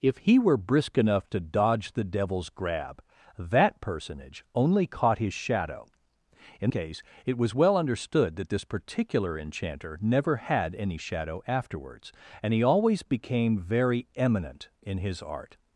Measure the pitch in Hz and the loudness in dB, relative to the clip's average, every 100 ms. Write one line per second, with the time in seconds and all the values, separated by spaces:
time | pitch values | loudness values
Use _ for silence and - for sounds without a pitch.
0 | 131 - - 254 220 127 90 143 - - | 0 2 4 6 6 2 4 2 2 2
1 | 110 101 - 101 80 - 107 113 - - | 4 2 0 -6 -2 2 2 2 -2 -4
2 | 98 98 98 92 85 - 90 80 71 - | -2 -2 -2 -2 -6 -6 -2 -2 -4 -12
3 | _ _ - - 82 120 196 - - 80 | _ _ -20 -12 0 4 4 2 -8 -8
4 | - 71 67 73 _ 120 143 202 180 - | -8 -12 -14 -20 _ 0 2 2 0 2
5 | 120 110 107 - - 110 80 - - _ | 2 2 -2 -4 -2 -2 -2 -8 -14 _
6 | _ _ _ _ - - 107 101 80 82 | _ _ _ _ -20 -4 -2 -2 -6 -10
7 | - - - 123 117 123 175 196 151 113 | -16 -10 -6 -2 0 4 4 4 0 -4
8 | - 160 101 82 95 101 - 101 - - | 0 0 0 -2 -4 -4 -4 -8 -6 -4
9 | 226 120 92 78 78 - 85 73 80 80 | -2 -2 -2 -4 -8 -8 -8 -8 -12 -4
10 | 107 131 156 135 - 139 82 - 101 82 | 0 2 2 -4 0 0 0 -4 -6 -6
11 | - 85 80 80 - 127 - 82 65 60 | -6 -6 -6 -8 -4 -4 -4 -10 -12 -18
12 | - - - - 110 113 120 180 226 202 | -20 -20 -20 -8 0 2 4 4 4 0
13 | - 127 - 123 117 107 87 117 123 120 | 0 -4 0 0 2 0 0 0 2 0
14 | - - 127 107 76 65 - _ 101 95 | -4 -2 2 2 -2 -12 -20 _ -6 -4
15 | 98 87 76 76 - - _ | -4 -6 -8 -10 -12 -20 _